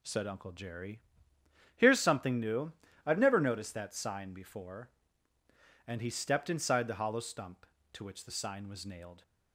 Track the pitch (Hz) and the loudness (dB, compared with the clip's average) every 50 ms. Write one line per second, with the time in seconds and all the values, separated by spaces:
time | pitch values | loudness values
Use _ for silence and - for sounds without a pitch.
0 | _ - - 110 101 101 98 95 - 98 87 85 98 92 85 87 90 101 110 113 | _ -2 -2 -2 -2 -2 -8 -10 -12 -14 -12 -10 -12 -10 -10 -10 -10 -10 -12 -14
1 | _ _ _ _ _ _ _ _ _ _ _ _ _ _ _ _ 226 254 269 - | _ _ _ _ _ _ _ _ _ _ _ _ _ _ _ _ 8 8 8 8
2 | - 180 151 131 - 135 123 120 113 110 110 123 151 165 - _ _ _ _ _ | 4 4 4 4 2 -2 -2 0 0 0 -2 -2 -2 -6 -12 _ _ _ _ _
3 | _ 147 160 185 254 277 254 196 147 131 117 104 104 - - 110 104 98 - - | _ 2 4 6 6 6 6 6 4 4 2 0 -4 -8 -8 -8 -8 -8 -8 -6
4 | - 113 98 98 98 95 92 95 92 - - 107 92 90 92 104 123 _ _ _ | -4 -4 -4 -4 -8 -10 -12 -12 -14 -12 -12 -12 -10 -10 -12 -12 -14 _ _ _
5 | _ _ _ _ _ _ _ _ _ _ _ _ _ - _ _ _ - 120 113 | _ _ _ _ _ _ _ _ _ _ _ _ _ -20 _ _ _ -6 -6 -4
6 | 117 120 - - - - 139 147 - - 170 151 - - 131 123 120 113 104 98 | -4 -4 -4 -4 2 2 2 2 2 -2 -4 -2 2 2 2 2 2 0 -2 -2
7 | 110 110 107 117 113 - - - 101 90 90 _ - _ _ _ _ _ - - | -2 -2 -2 -4 -6 -6 -10 -10 -12 -12 -14 _ -20 _ _ _ _ _ -14 -12
8 | 104 98 92 - - - - - - 104 98 98 101 98 101 95 92 101 92 85 | -12 -12 -12 -14 -14 -10 -8 -6 -6 -6 -6 -8 -10 -10 -10 -10 -10 -10 -10 -12
9 | 87 87 87 90 _ _ _ _ _ _ | -14 -16 -18 -20 _ _ _ _ _ _